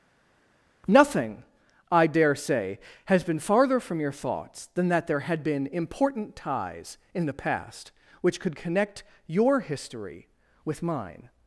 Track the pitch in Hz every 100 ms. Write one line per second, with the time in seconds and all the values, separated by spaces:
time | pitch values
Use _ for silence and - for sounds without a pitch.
0 | _ _ _ _ _ _ _ _ - 240
1 | 285 180 113 104 - _ _ _ _ 175
2 | 165 156 151 139 - 131 95 98 - -
3 | - 190 - 160 - 208 269 254 - 165
4 | 147 139 131 90 87 - - - 180 170
5 | 156 143 123 165 147 143 139 170 165 -
6 | 277 269 208 - 160 127 92 85 80 -
7 | _ 185 160 127 160 110 85 - - _
8 | _ - 180 175 185 143 170 180 202 -
9 | - _ - 165 247 277 170 139 - 120
10 | 98 80 - _ _ _ - 147 170 151
11 | 95 87 - _